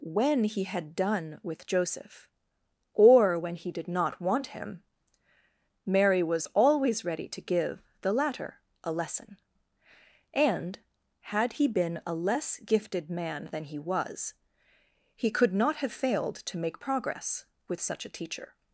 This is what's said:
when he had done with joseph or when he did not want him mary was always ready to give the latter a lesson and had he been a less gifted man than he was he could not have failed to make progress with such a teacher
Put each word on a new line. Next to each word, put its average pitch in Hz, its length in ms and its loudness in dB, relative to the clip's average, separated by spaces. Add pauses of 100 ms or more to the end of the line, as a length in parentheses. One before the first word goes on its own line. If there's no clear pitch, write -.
when 226 420 2
he 214 180 -2
had 175 320 -6
done 185 480 -2
with - 240 -8
joseph - 600 -2 (640)
or 214 460 10
when 170 160 -4
he 175 180 -6
did 170 160 -6
not 175 320 -2
want 214 280 0
him - 340 -10 (1040)
mary 190 380 4
was 165 320 -2
always 269 500 4
ready 165 220 -4
to - 120 -12
give 165 440 -2 (180)
the 190 100 -2
latter 269 500 -4 (220)
a 170 80 -4
lesson 165 460 -6 (960)
and 190 460 0 (400)
had 220 340 -4
he 285 140 2
been 170 400 -2
a 170 80 -4
less 202 500 -2
gifted 196 460 -2
man 160 400 -6
than 156 140 -8
he 147 120 -10
was 165 560 -6 (840)
he 226 140 -2
could 220 240 2
not 233 240 2
have 247 160 -4
failed 156 440 -2 (100)
to - 100 -8
make 165 240 -6
progress - 640 -6 (240)
with 175 140 -6
such - 240 -8
a - 80 -14
teacher - 400 -10 (200)